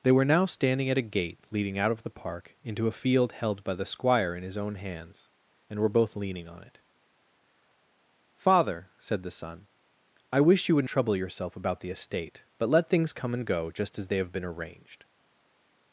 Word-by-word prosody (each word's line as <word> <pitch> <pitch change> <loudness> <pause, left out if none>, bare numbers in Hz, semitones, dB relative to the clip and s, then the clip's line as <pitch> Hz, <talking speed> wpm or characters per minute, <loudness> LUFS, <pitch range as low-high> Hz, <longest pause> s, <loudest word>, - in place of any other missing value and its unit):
They 130 - +6
were 130 +1 +7
now 165 +7 +5
standing 135 -5 +1
at 130 - +2
a 115 -5 -1
gate 85 -3 -3
leading 100 -2 -2
out 105 +3 +3
of 115 -1 -4
the - - -8
park 85 0 -11
into 115 0 -2
a 110 - -3
field 130 -1 +3
held 105 -3 -3
by 95 - -3
the 95 +2 -4
Squire 115 -6 +2
in 90 - -9
his 95 +2 -9
own 105 0 -4
hands, 90 -4 -11 0.4
and 105 -1 -7
were 110 +1 +3
both 115 0 +3
leaning 95 -4 -6
on 85 +1 -16
it. - - -25 1.6
"Father," 160 - +3
said 105 -4 -4
the 90 - -8
son, 85 +3 -12 0.7
"I 135 - +6
wish 180 +5 +7
you 170 - +5
would 140 -3 +2
trouble 125 -5 +1
yourself 90 -1 -5
about 90 0 -3
the 90 - -8
estate, 95 - -7
but - - 0
let 160 +1 +5
things 165 -3 +3
come 125 -1 -5
and 120 0 -3
go 80 -5 -2
just 100 +2 -5
as 100 -3 -7
they 100 - +1
have 90 -2 -3
been 95 - -4
arranged." 85 -2 -11
105 Hz, 205 wpm, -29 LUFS, 90-130 Hz, 1.6 s, were